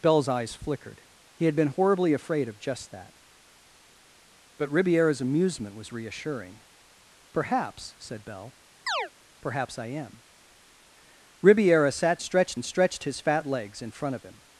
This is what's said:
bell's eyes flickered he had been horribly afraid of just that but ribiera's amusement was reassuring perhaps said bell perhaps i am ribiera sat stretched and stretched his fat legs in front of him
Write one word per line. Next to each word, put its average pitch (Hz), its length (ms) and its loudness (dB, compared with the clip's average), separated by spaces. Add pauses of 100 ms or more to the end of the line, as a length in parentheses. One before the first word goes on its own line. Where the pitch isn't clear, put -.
bell's 156 260 4
eyes 123 280 -4
flickered - 460 -8 (320)
he - 120 -4
had 156 100 2
been 151 140 2
horribly 180 440 2
afraid 143 340 -2
of 107 120 -12
just - 320 -8
that 92 220 -18 (1400)
but 143 140 -4
ribiera's 165 500 2
amusement 135 540 0
was 107 160 -14
reassuring 113 720 -10 (720)
perhaps 160 640 -4
said 107 280 -14
bell 107 300 -14 (840)
perhaps 127 380 -4
i 117 100 -8
am 127 340 -10 (1200)
ribiera 170 500 6
sat 170 280 0
stretched - 400 0
and 120 80 -6
stretched - 400 0
his 139 180 -6
fat 156 240 0
legs 120 360 -6
in 113 100 -10
front 139 240 -6
of 113 80 -10
him 92 180 -20 (180)